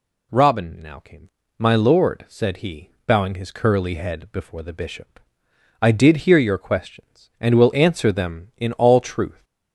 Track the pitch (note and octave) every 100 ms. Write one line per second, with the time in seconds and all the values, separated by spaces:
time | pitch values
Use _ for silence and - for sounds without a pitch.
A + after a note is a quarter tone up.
0 | _ _ _ A2+ C#3+ A2+ E2+ E2 D#2 C#2+
1 | _ D#2 D#2 _ _ _ A2+ A2+ A2 E3+
2 | C#3+ - - - G#2+ F2+ G2 D2+ - _
3 | - A2 F#2+ F#2+ F#2 - A2+ G2 F2+ E2
4 | F2+ D#2+ - F#2+ - E2 E2 D#2+ E2+ -
5 | - _ _ _ _ _ _ _ A2+ G#2+
6 | C3+ D#3 - E3+ A2 F#2+ - F#2+ - -
7 | _ _ _ _ A#2 A#2+ A#2+ C3+ E3+ E3
8 | A2+ F#2 F2+ E2 F2 _ A#2 A#2 A#2+ B2+
9 | - - G2 - _ _ _